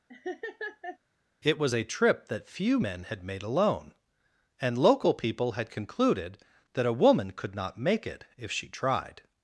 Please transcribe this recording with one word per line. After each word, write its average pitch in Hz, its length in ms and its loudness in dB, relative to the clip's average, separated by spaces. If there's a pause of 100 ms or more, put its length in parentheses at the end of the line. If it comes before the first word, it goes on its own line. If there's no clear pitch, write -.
(1400)
It 147 160 2
was 139 160 0
a 113 100 -2
trip - 440 0
that 107 180 -6
few 240 340 -2
men 92 260 -2
had 92 200 -10
made 95 200 -8
alone, 117 500 -2 (680)
and 123 180 -2
local 175 360 6
people 120 400 -2
had 120 160 -4
concluded 104 680 -2 (360)
that 123 120 0
a 120 80 2
woman 139 380 4
could 98 240 -8
not 95 220 -6
make 180 280 -2
it - 200 -10 (120)
if 113 140 -10
she - 160 -6
tried. - 540 -4 (220)